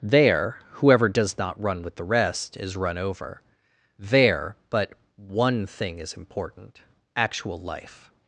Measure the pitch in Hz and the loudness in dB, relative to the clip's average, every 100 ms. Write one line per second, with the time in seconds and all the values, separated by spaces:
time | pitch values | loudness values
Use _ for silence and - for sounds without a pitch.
0 | 104 143 135 80 98 - - - 139 123 | 4 6 6 4 -2 -8 -20 2 6 6
1 | 110 98 101 - 92 - 101 90 85 - | 4 2 -2 -4 -8 -4 -4 -4 -8 -10
2 | 90 117 95 - - - 92 92 92 87 | -2 0 0 -4 -12 -10 -8 -4 -4 -4
3 | 98 95 - - _ _ _ _ _ _ | -6 -8 -12 -16 _ _ _ _ _ _
4 | 98 135 123 80 78 - _ 113 98 - | 2 6 6 4 -4 -12 _ -4 -4 -8
5 | _ - 98 98 123 123 98 - 98 85 | _ -20 -6 0 2 0 -4 -6 -8 -8
6 | 78 - 92 - 82 - 101 _ _ _ | -14 -14 -12 -10 -10 -12 -20 _ _ _
7 | _ - 113 - 104 85 90 78 - - | _ -2 -2 -4 -8 -8 -8 -10 -12 -20
8 | - _ | -20 _